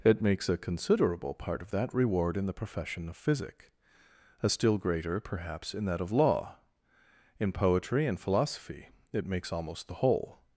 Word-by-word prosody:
It 110 -1 +7
makes 100 -4 +2
a 90 - +3
considerable 85 -3 +1
part - - -5
of 90 +5 -15
that 125 - -1
reward 95 -8 +2
in 100 - -1
the 95 - -2
profession 90 -6 -6
of 85 - -13
physic; 150 -2 -2 0.7
a - - +4
still 110 -2 +4
greater, 85 0 -1
perhaps, 85 -5 -7
in 105 0 -3
that 90 -1 -1
of 85 - -4
law; - - +3 0.8
in 100 -3 +1
poetry 95 - +2
and 95 - -1
philosophy - - -1 0.2
it - - -2
makes 90 -2 -4
almost 85 -1 -6
the - - -10
whole. - - +2
90 Hz, 170 wpm, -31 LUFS, 85-105 Hz, 0.8 s, It